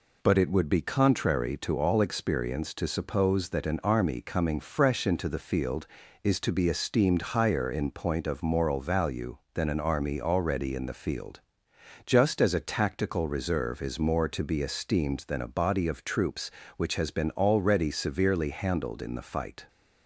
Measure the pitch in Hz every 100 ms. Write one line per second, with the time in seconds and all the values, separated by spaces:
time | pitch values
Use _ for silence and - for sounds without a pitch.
0 | _ _ 104 95 82 95 78 87 - -
1 | 135 127 92 69 62 73 - 69 78 107
2 | 101 - - 71 60 67 80 - 82 -
3 | - 107 95 98 87 82 78 78 87 110
4 | 87 60 - 92 85 78 - - 139 120
5 | 101 85 82 78 - 92 64 71 - -
6 | - - 104 92 - 90 87 78 - 120
7 | 95 87 - 120 113 76 64 69 71 -
8 | - 80 76 71 82 82 80 69 69 95
9 | 80 62 60 60 _ - 78 76 76 78
10 | 73 71 65 90 82 67 67 65 64 64
11 | - 64 50 - _ _ _ _ - -
12 | - 123 147 - 110 85 - - 104 -
13 | 104 92 78 71 78 80 60 64 69 64
14 | 78 82 78 - 73 78 69 - - 98
15 | 71 67 - 71 60 76 87 98 82 73
16 | - - 82 - - - - - 85 -
17 | 78 - 78 - 98 107 95 101 78 -
18 | 80 71 95 92 76 - 95 87 62 55
19 | 57 60 - 80 53 - - _ _ _